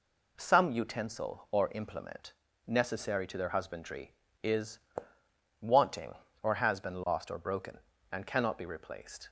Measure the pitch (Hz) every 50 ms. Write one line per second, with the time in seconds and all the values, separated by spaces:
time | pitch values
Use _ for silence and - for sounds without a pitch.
0 | _ _ _ _ _ _ _ - - - 190 175 185 165 117 117 113 - - 123
1 | 107 113 - - - 53 - - - _ - 101 95 - - 107 107 - - -
2 | - 50 - - - - - _ _ _ _ _ _ - 113 123 123 - - 104
3 | - 117 104 98 95 90 - 92 92 87 - 95 90 - 87 85 82 - 71 69
4 | 67 - _ _ _ _ _ _ - 110 110 110 107 110 - - _ _ _ -
5 | - - _ _ _ _ _ _ _ _ _ _ 107 110 120 139 135 - - -
6 | 80 57 50 - - _ _ _ - 110 107 - 123 110 101 90 - 92 90 92
7 | 90 87 82 78 - - 90 85 82 95 95 95 - - - - _ _ _ _
8 | _ _ - 95 98 - - 131 120 110 - - 90 85 82 78 - - 65 -
9 | - - - - - -